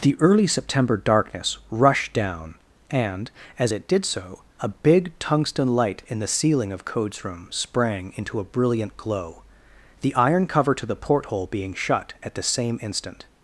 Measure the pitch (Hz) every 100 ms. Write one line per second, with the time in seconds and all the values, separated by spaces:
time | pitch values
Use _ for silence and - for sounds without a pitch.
0 | 139 - 160 208 196 - - 139 127 107
1 | - 107 - 90 - - - 113 135 131
2 | - 120 98 85 80 - _ _ _ 135
3 | 110 95 110 - - - 120 104 - 190
4 | 190 104 90 - _ _ 117 - 147 180
5 | 175 - - 151 151 - 131 120 113 95
6 | - 113 104 - 151 147 101 95 - 120
7 | 107 - 101 87 87 - - 131 117 101
8 | 95 - 104 113 95 123 123 117 101 -
9 | 110 101 85 82 - - _ - - _
10 | 135 131 123 175 185 156 139 131 110 101
11 | - 143 - 101 92 107 95 90 - 123
12 | - - - - - - 120 117 110 95
13 | 95 - - _